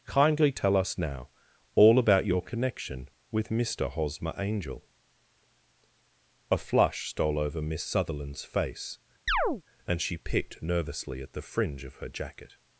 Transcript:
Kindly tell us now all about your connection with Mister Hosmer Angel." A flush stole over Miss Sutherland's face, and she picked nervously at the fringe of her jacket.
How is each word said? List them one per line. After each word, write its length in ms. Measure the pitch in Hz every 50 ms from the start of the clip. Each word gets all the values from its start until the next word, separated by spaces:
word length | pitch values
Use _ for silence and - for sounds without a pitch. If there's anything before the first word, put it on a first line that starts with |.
| _
Kindly 460 | - - 139 143 156 156 147 156 143
tell 240 | 135 - - 98 98
us 220 | 95 95 - -
now 320 | - 85 73 69 65 62 - _ _ _ _ _ _ _ _ _
all 240 | 107 104 220 226 123
about 260 | 117 113 98 92 -
your 160 | 104 90 92
connection 640 | - - - 113 123 131 - - - - 67 64 64 - _ _ _ _
with 200 | - 110 107 -
Mister 360 | 110 117 120 - - - 69
Hosmer 460 | 62 67 82 78 73 73 - 85 82 - -
Angel." 440 | 95 101 110 104 87 69 62 60 _ _ _ _ _ _ _ _ _ _ _ _ _ _ _ _ _ _ _ _ _ _ _ _ _ _ _ _ _ _ _ _ _ _
A 80 | 95
flush 520 | 87 - - - 101 98 80 - - - -
stole 280 | - - 80 78 73
over 240 | 76 76 73 73 80
Miss 220 | 76 78 80 76 -
Sutherland's 600 | - - 101 87 - 76 71 73 71 69 - -
face, 540 | - - 98 85 65 57 - - - - _ _ _ _ _ _ - - - 640 427 285 185 _ _ _ _ _
and 140 | - 87 82
she 160 | - - 85
picked 440 | 80 _ - - 104 - - - -
nervously 640 | - 82 87 87 80 76 78 - - - 65 65 67
at 100 | -
the 80 | - -
fringe 440 | - - - - 110 82 71 67 69
of 100 | 67 -
her 120 | - - 65
jacket. 480 | - - 76 69 - - - - - _ _ _ _